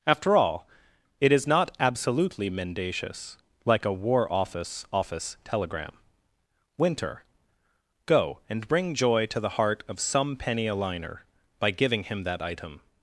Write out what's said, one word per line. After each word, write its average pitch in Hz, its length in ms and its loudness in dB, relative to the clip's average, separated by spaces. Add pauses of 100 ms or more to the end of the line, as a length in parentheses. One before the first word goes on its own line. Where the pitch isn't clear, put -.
After 185 280 4
all, 90 320 2 (520)
it 139 120 6
is 143 140 4
not 160 340 2
absolutely 127 720 0
mendacious, 92 880 -6 (280)
like 113 200 2
a 101 80 0
War 113 400 0
Office 92 600 -4
Office - 500 -4
telegram. 82 500 -4 (840)
Winter, 151 480 -2 (840)
go 92 320 4 (100)
and 110 200 -4
bring 170 260 0
joy 117 320 4
to 113 140 -4
the 104 160 -4
heart 107 320 2
of 98 100 -8
some 139 380 0
penny 113 300 -2
a 107 80 0
liner 90 500 -4 (340)
by 104 120 2
giving 113 340 2
him 101 180 -6
that 87 180 -4
item. 85 400 -8 (220)